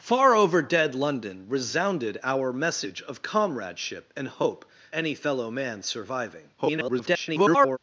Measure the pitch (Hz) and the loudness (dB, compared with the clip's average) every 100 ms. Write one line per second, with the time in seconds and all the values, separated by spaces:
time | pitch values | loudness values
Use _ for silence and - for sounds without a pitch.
0 | - 247 269 226 196 175 147 170 156 131 | 2 4 6 6 6 4 2 2 2 0
1 | 143 135 104 95 95 135 113 131 196 180 | -2 -2 -6 -12 -4 -4 -2 -2 0 0
2 | 113 98 127 135 131 127 165 - 101 92 | -4 -4 -2 -2 -2 -2 -2 -2 -8 -10
3 | - 131 - 214 208 127 95 87 - 90 | -14 -12 -2 0 0 -2 -8 -8 -10 -10
4 | _ - 135 - 147 92 - _ - 156 | _ -10 -10 -2 -2 -2 -18 _ -10 -6
5 | 160 135 151 131 113 123 131 107 - 120 | -4 -4 -4 -2 -4 -6 -6 -6 -8 -8
6 | 101 127 113 85 - _ - 156 127 123 | -6 -6 -6 -10 -20 _ -2 0 -2 -2
7 | 117 175 - 156 196 170 269 262 | 0 -2 0 4 6 6 4 4